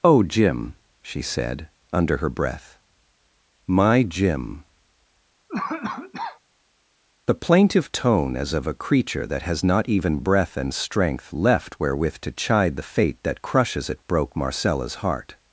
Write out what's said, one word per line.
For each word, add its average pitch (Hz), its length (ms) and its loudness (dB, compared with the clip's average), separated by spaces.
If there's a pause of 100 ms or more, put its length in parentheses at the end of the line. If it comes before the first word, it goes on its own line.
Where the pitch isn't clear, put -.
"Oh, 151 200 6
Jim!" 76 500 2 (300)
she - 180 -8
said, 65 460 -6 (260)
under 80 240 2
her 73 120 -2
breath - 500 -6 (880)
"my 104 340 4
Jim!" 80 640 -2 (2500)
The 117 100 2
plaintive 185 560 4
tone 76 460 0
as 69 160 -4
of 73 140 -2
a 76 120 -6
creature - 480 0
that 71 160 -4
has 82 180 -4
not 95 280 2
even 82 340 0
breath 95 320 2
and 67 180 -4
strength - 600 -2
left 90 440 0
wherewith 73 440 -2
to 71 100 -6
chide 92 460 0
the - 120 -10
fate 82 340 0
that 71 180 -4
crushes - 480 -2
it 64 180 -6
broke 78 300 0
Marcella's 67 680 -4
heart. 78 320 -4 (180)